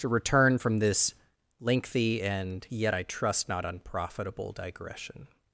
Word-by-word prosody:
To - - -2
return 130 +2 +5
from 115 -3 0
this 105 -2 +4 0.5
lengthy 120 -2 0
and 95 -1 -4
yet 110 -4 0
I 90 0 -2
trust - - -1
not 90 0 -3
unprofitable 90 +1 -7
digression. - - -12
110 Hz, 130 wpm, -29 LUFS, 95-120 Hz, 0.5 s, return